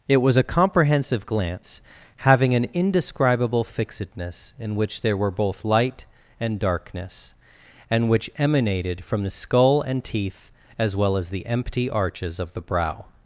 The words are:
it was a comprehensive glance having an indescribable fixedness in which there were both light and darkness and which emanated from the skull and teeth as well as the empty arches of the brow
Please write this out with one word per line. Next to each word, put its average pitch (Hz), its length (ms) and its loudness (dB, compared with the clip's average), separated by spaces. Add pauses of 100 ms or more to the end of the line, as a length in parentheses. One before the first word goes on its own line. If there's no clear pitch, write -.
it 139 100 6
was 127 200 4
a 131 60 4
comprehensive 147 800 2
glance 92 560 -4 (360)
having 131 360 4
an 120 200 2
indescribable 127 880 0
fixedness - 960 -8
in 107 160 -6
which 104 260 -2
there 107 160 0
were 101 140 0
both 98 340 -2
light 117 400 0 (340)
and 110 200 -4
darkness 90 760 -4 (560)
and 117 200 2
which 113 280 2
emanated 98 680 0
from 104 200 -2
the 98 60 -4
skull 131 520 2
and 131 220 -4
teeth - 480 -6 (260)
as 107 180 -2
well 98 220 2
as 87 120 -4
the 92 160 -6
empty 123 440 -2
arches 92 500 -4
of 85 140 -6
the 92 80 -8
brow 85 440 -4 (200)